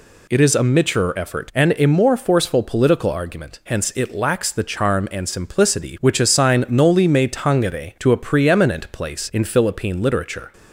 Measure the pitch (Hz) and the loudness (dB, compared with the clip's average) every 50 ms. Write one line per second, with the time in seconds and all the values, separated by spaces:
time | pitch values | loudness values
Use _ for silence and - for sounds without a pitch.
0 | _ - - - - _ 120 117 147 139 135 117 120 123 131 165 - - - 117 | _ -20 -20 -20 -8 _ 2 4 4 4 4 2 2 4 2 2 2 2 0 0
1 | 92 87 - 95 87 - - 73 - - _ 131 147 170 - - 147 147 151 170 | -2 0 -2 -4 -8 -6 -8 -10 -10 -4 _ 0 2 2 2 2 2 4 4 4
2 | 214 269 254 233 - - 180 170 - - - 127 110 - - 117 127 143 165 - | 4 2 2 0 0 2 2 2 2 2 0 0 0 0 0 2 4 2 2 2
3 | - 98 - 85 90 85 - 80 78 - - - _ - - 104 95 - - 127 | 0 -4 -4 -4 -8 -8 -10 -14 -16 -16 -20 -20 _ -4 -4 -4 -4 -4 -4 -6
4 | 123 - - 87 113 139 175 - - - - - 107 - - - 110 101 98 95 | -6 -6 -4 -4 -4 -4 -4 -4 -6 -6 -4 -4 -6 -6 -4 -2 0 0 0 0
5 | 95 - - 98 92 - - 95 90 - - - 202 - - - 80 65 69 - | -2 -4 -6 -8 -8 -6 -8 -8 -10 -4 2 2 2 2 2 -6 -8 -12 -10 0
6 | - 131 - - 123 113 - - 135 131 127 123 123 - 120 123 147 170 175 185 | 0 0 2 2 0 2 2 2 2 2 2 2 0 0 2 4 4 4 4 4
7 | 190 170 151 131 131 127 - - - 143 139 131 113 95 87 76 71 85 - _ | 4 4 4 2 0 0 -4 -4 -2 0 0 2 0 -2 -4 -8 -12 -14 -16 _
8 | - 131 120 - - - 147 143 139 147 170 208 190 131 90 - - - - - | 2 2 2 2 0 -2 0 2 4 4 4 4 2 2 0 -4 -10 -14 -10 -10
9 | 85 78 73 - - - - 110 110 - - 123 113 107 98 - - 101 90 87 | -8 -8 -8 -10 -10 -6 -4 -4 -4 2 2 2 2 2 -2 -4 -6 -4 -4 -2
10 | 104 131 120 85 - - - - - - _ - - - | -2 -2 -2 -2 -4 -6 -12 -12 -14 -16 _ -20 -20 -20